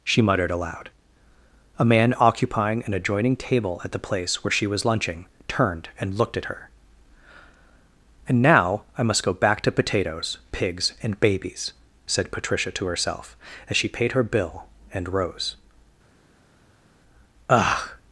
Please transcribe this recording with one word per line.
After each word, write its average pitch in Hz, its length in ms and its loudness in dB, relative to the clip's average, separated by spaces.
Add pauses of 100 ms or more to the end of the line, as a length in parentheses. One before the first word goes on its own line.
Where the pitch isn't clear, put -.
she - 200 4
muttered 92 260 2
aloud. 87 400 -6 (880)
A - 80 2
man 117 320 6
occupying 113 680 2
an 104 120 -4
adjoining 104 400 0
table 104 480 -2
at - 80 -8
the 98 80 -6
place - 440 -4
where 101 80 -2
she - 140 0
was 101 200 -2
lunching 98 420 -2 (200)
turned 90 420 0 (100)
and 98 160 -4
looked 110 220 -2
at - 80 -4
her." - 260 -12 (1600)
And 123 140 4
now 107 440 4 (120)
I 131 60 0
must 110 200 2
go 98 80 2
back 104 300 2
to - 100 2
potatoes, 85 680 -2 (120)
pigs, 90 420 -2 (100)
and 107 180 -2
babies," - 540 0 (320)
said - 260 -4
Patricia - 400 -4
to - 140 -4
herself - 500 -6 (320)
as 107 80 -2
she - 120 0
paid 120 240 -2
her 131 100 2
bill 101 460 -2 (220)
and 90 220 -6
rose." 92 440 -4 (1900)
Ugh - 500 2 (120)